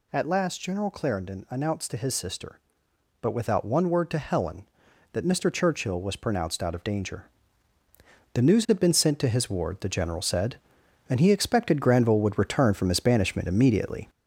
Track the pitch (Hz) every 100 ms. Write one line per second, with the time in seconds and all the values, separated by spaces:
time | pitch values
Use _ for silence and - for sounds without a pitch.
0 | _ 143 135 190 185 - - 196 208 -
1 | 151 98 92 95 - 127 156 156 - 120
2 | 131 - - - - - _ _ _ _
3 | _ _ 117 113 113 101 104 139 180 175
4 | 165 156 - 165 82 90 - _ _ _
5 | _ 113 175 180 180 - 175 147 107 90
6 | 98 - 117 98 82 - 87 87 - 101
7 | 92 - - _ _ _ _ _ _ _
8 | _ _ _ 120 127 226 214 185 175 165
9 | 156 147 131 120 - 95 82 92 98 101
10 | 85 82 - 87 107 - _ _ _ _
11 | _ 120 180 202 - 240 - 151 131 123
12 | 113 107 104 101 101 - 123 101 95 90
13 | 123 120 95 - 90 95 131 107 - -
14 | - _